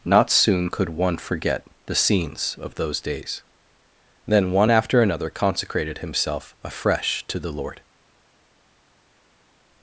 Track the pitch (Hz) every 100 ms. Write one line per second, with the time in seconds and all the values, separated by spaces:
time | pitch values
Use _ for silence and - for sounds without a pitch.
0 | 85 101 120 - - 92 87 - 90 80
1 | 92 82 - 85 80 69 - _ - 87
2 | - 101 80 - - - 71 - 80 73
3 | 76 71 - - _ _ _ _ _ _
4 | _ _ - 107 92 92 110 113 - 127
5 | 107 80 80 - 98 92 - 90 78 76
6 | 82 78 - 73 - _ 85 - 107 87
7 | - - - 90 80 73 69 - _ _
8 | _ _ _ _ _ _ _ _ _ _
9 | _ _ _ _ _ _ _ _